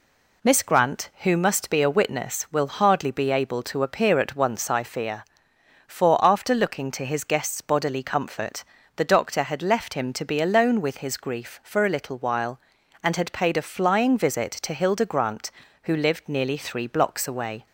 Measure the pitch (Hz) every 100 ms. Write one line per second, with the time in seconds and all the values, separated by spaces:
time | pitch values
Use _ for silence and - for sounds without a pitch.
0 | _ _ _ _ 226 269 - 143 123 -
1 | - _ 190 170 185 - - 156 143 165
2 | - 135 - - - 151 139 - 202 190
3 | 143 135 135 135 135 123 - 139 135 -
4 | 220 156 - 139 131 110 - 120 120 131
5 | 113 107 - _ _ _ _ _ _ -
6 | 175 156 175 202 - 247 196 - 135 -
7 | 131 151 - 151 - - - 147 147 131
8 | 127 147 131 - 110 - - _ _ -
9 | 156 190 - - 139 147 175 226 - 147
10 | 127 127 147 147 165 214 240 233 147 -
11 | 139 - 143 120 117 - - 208 208 151
12 | - 127 123 120 117 127 _ _ _ _
13 | 170 170 170 - 175 160 - - 185 202
14 | 247 254 151 120 110 - - 151 185 202
15 | 220 147 110 107 - - - _ - 160
16 | 151 160 - 143 131 147 - 123 120 156
17 | 151 - - 123 117 110 _